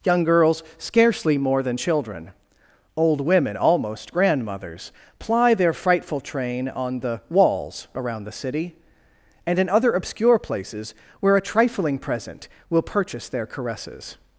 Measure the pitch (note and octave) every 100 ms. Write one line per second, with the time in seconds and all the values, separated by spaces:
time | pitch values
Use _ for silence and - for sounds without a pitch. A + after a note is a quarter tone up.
0 | F#3 F3 D#3+ E3+ D#3+ D#3+ - - - A3+
1 | A#3 - D#3+ D3 C3+ C3+ B2+ B2 - D#3
2 | A2 F2+ F2 - _ _ _ _ _ -
3 | E3 D3 C#3 F#3 B2 G2+ C3 E3+ A2 A2
4 | - E3+ G3 D3 A2 G2 F#2 E2 - _
5 | - _ - A#3 A#3+ G#3+ F3 D3+ F#3 F3+
6 | - C#3+ - C#3 B2 B2 C3 - B2+ B2+
7 | B2 A2+ _ F3 D#3+ F#2+ D#2 - - -
8 | B2 A2+ G#2 - C3 C#3+ F3 - _ _
9 | _ _ _ _ - F3+ F#3+ G#3 A#3+ F3+
10 | - - A#3 A#3 - A2 F#2 G#2+ A2 -
11 | - _ G3 G3 G3 G#3+ A#3 - D#3+ C3+
12 | - A#2 F#2 E2 - _ _ E3 D#3+ G#3
13 | F#3+ A#2+ - B2+ A2 - A#2+ G#2+ - C2
14 | - - _